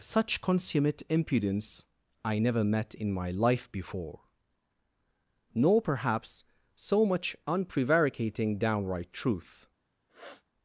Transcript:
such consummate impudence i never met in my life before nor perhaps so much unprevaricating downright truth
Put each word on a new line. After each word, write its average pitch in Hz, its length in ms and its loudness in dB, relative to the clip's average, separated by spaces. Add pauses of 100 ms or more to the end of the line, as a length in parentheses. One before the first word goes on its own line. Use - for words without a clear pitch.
such - 400 -2
consummate 151 680 0
impudence 107 760 0 (400)
i 110 140 0
never 117 240 2
met 107 320 0
in 104 180 -2
my 90 160 -2
life 113 420 0
before 87 500 -8 (1300)
nor 185 260 4
perhaps 120 640 -2 (320)
so 214 280 2
much 180 320 0 (120)
unprevaricating 131 1120 0
downright 98 520 -2
truth - 540 -4 (1000)